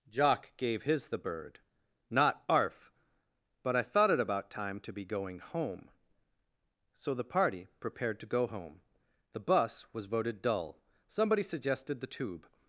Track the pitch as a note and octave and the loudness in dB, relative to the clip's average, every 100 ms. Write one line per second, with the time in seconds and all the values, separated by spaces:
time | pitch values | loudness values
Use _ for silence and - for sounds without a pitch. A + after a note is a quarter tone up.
0 | _ A2+ D3 B2 - - B2 A2 C#3 D3+ | _ 2 4 4 -2 -4 -2 0 0 0
1 | - G#2+ F#2 E2 D2 - _ _ _ _ | 0 -4 -4 -6 -8 -18 _ _ _ _
2 | _ A#2+ D3 - - D#3 G2+ - - _ | _ 2 2 2 2 2 2 -4 -20 _
3 | _ _ _ _ _ _ B2+ B2 A#2 G#3 | _ _ _ _ _ _ 0 0 2 2
4 | G#3 D3+ A2+ G2 - - G2+ G2+ - G2 | 4 4 2 0 -2 -6 -6 -6 -8 -10
5 | F#2+ G#2 F#2+ F2+ - E3 C3 F2+ - _ | -6 -4 -4 -8 -6 -4 -4 -6 -14 _
6 | _ _ _ _ _ _ _ _ _ _ | _ _ _ _ _ _ _ _ _ _
7 | - B2+ A#2+ F#3 F3 F#2+ F#2 _ A#2+ - | -6 -4 -2 2 0 0 -12 _ -8 -4
8 | A#2+ G#2 G#2+ A#2+ A#2 G#2+ E2 E2+ _ _ | -4 -4 -2 0 0 -4 -10 -16 _ _
9 | _ _ _ A2 G2 F3+ A2+ - - A#2 | _ _ _ -8 2 4 4 -4 -10 -10
10 | G2 A2+ A2+ G2+ B2 G2+ D#2 - _ _ | -2 -2 -2 -2 0 0 -4 -12 _ _
11 | _ - G#3+ G#3 - D3+ C3+ C3 - C3 | _ -2 2 0 -2 -4 -2 -2 -2 -6
12 | B2+ - A#2+ E2+ - _ | -8 -6 -6 -6 -14 _